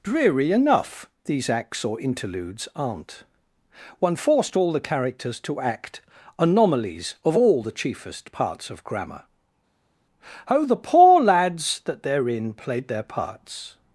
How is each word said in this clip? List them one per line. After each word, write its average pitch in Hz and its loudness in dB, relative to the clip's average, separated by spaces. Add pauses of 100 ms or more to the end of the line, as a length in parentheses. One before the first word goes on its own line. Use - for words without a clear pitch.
Dreary 185 2
enough 247 2 (180)
these 139 -2
acts 117 -2
or 113 -4
interludes 98 -6
aren't. 117 -8 (760)
One 175 2
forced 294 0
all 180 2
the 151 -2
characters 127 -4
to 143 -6
act - -6 (380)
"anomalies 151 0
of 160 2
all 214 4
the 110 -6
chiefest - -10
parts - -6
of 92 -16
grammar" - -10 (1200)
oh! 294 2
the 240 0
poor 359 8
lads 180 2
that - -6
therein 120 -2
played 127 -6
their 107 -6
parts! - -10 (180)